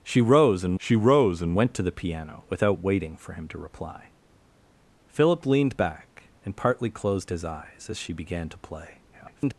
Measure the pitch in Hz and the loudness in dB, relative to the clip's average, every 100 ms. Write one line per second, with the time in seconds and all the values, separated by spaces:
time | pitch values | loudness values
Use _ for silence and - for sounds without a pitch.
0 | - 131 113 143 147 92 90 92 - 117 | 2 2 6 6 6 4 0 -2 2 4
1 | 110 143 113 85 85 90 123 - 90 - | 6 6 4 0 0 2 0 0 -4 -4
2 | 92 80 78 - - 92 104 87 95 98 | -8 -8 -12 -16 -10 0 0 2 0 -2
3 | 80 90 - 78 80 80 78 - 82 - | -2 -12 -16 -14 -12 -12 -14 -12 -14 -14
4 | - _ _ _ _ _ _ _ _ _ | -20 _ _ _ _ _ _ _ _ _
5 | _ - 156 170 135 135 139 - 90 78 | _ 2 4 4 2 2 2 0 -2 -2
6 | - - _ _ - - 127 123 117 - | -20 -20 _ _ -12 -2 0 0 -4 -4
7 | 104 98 - 87 80 78 - - - - | -2 -2 -4 -8 -8 -10 -14 -18 -12 -10
8 | - 82 80 87 82 - - 80 - - | -10 -10 -8 -8 -8 -12 -16 -14 -16 -20
9 | _ - - _ 139 | _ -20 -20 _ -6